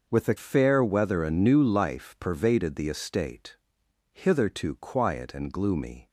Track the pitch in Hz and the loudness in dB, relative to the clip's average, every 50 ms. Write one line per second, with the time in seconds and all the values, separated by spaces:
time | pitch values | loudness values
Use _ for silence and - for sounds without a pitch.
0 | _ _ 113 113 - - 107 - - - - 139 131 135 139 135 127 104 92 104 | _ _ 0 0 2 2 -2 -2 -4 0 2 4 4 4 4 4 2 2 2 0
1 | 107 95 104 85 80 78 80 87 98 117 139 151 143 117 101 101 98 73 64 67 | 2 2 0 0 0 0 2 2 4 6 6 4 4 4 2 0 0 -2 -4 -10
2 | - - - _ - 92 87 71 90 113 120 113 87 80 71 76 76 76 76 - | -14 -20 -20 _ -6 -6 -4 0 2 2 2 2 0 -2 -4 -4 -4 -4 -4 -6
3 | - - - 101 80 65 60 - _ - - _ _ _ _ _ _ _ _ _ | -10 -6 -4 -4 -4 -4 -10 -14 _ -20 -20 _ _ _ _ _ _ _ _ _
4 | _ _ _ - - 190 185 143 113 92 _ - - 80 71 _ - - - 131 | _ _ _ -4 0 0 2 2 0 0 _ -4 -6 -6 -6 _ -12 -6 -2 -2
5 | 120 101 76 62 64 64 - 69 71 69 - 90 98 101 95 78 64 60 60 62 | 0 0 -2 -4 -10 -12 -8 -8 -8 -6 -4 -2 0 0 0 0 -4 -6 -12 -16
6 | - _ | -20 _